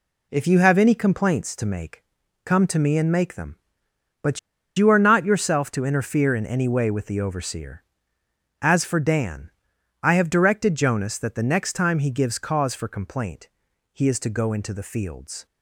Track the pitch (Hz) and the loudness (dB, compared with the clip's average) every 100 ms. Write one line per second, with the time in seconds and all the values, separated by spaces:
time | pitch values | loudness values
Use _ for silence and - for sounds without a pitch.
0 | _ _ _ 143 165 180 185 185 220 226 | _ _ _ -2 4 6 6 6 4 4
1 | 202 175 196 135 - - 107 90 82 - | 2 2 0 0 -4 -6 -6 -4 -8 -16
2 | _ _ _ _ - 185 185 160 147 151 | _ _ _ _ 0 2 2 2 2 2
3 | 160 170 180 - 76 76 _ _ _ _ | 2 0 -2 -6 -12 -14 _ _ _ _
4 | _ _ 147 139 _ _ _ - 214 208 | _ _ -4 -4 _ _ _ 2 4 6
5 | 202 220 180 202 - 151 143 - 131 143 | 6 4 4 0 2 -2 -2 -4 -2 -2
6 | - 156 143 120 107 127 127 123 113 104 | 0 0 2 0 -2 -2 0 0 0 -2
7 | - 101 101 92 - 85 69 65 _ _ | -4 -4 -4 -6 -10 -10 -12 -16 _ _
8 | _ _ _ _ _ _ 143 170 - 170 | _ _ _ _ _ _ 0 0 0 -2
9 | 143 156 104 69 73 _ _ _ _ _ | 0 0 -2 -8 -16 _ _ _ _ _
10 | 151 175 170 175 190 214 214 156 139 113 | 0 2 2 2 2 2 0 2 0 0
11 | 98 - 113 117 117 180 - - 175 165 | -4 -6 -6 -2 0 -2 -4 -2 0 0
12 | 143 123 127 - - 156 135 - 113 - | -2 0 -2 -2 -4 -2 -2 -4 -8 -8
13 | 95 131 104 73 - _ _ _ _ - | -8 -6 -8 -10 -20 _ _ _ _ -2
14 | 139 120 120 110 113 107 101 101 - 117 | -2 0 -4 -4 -2 -4 -6 -10 -8 -8
15 | 95 65 69 - - _ | -8 -10 -16 -18 -18 _